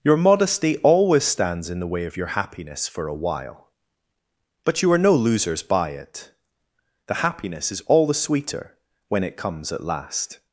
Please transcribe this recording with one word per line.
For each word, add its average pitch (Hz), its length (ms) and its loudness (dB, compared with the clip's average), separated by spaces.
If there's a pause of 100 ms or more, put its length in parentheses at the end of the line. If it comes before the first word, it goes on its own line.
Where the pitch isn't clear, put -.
Your 151 140 4
modesty 185 600 2
always 170 460 4
stands 87 460 -2
in 90 100 -6
the 90 80 -4
way 87 180 -4
of 87 120 -8
your 87 160 -6
happiness 82 540 -8
for 80 200 -8
a 76 60 -6
while: 76 540 -6 (1000)
but 165 160 0
you 180 100 4
are 175 60 6
no 185 160 6
losers 113 480 2
by 87 300 0
it. - 400 -14 (760)
The - 160 -4
happiness 98 500 -4
is 95 100 -8
all 156 260 6
the 147 80 0
sweeter - 600 -4 (320)
when 104 160 2
it - 100 -6
comes 80 380 -6
at - 100 -6
last." - 560 -6 (140)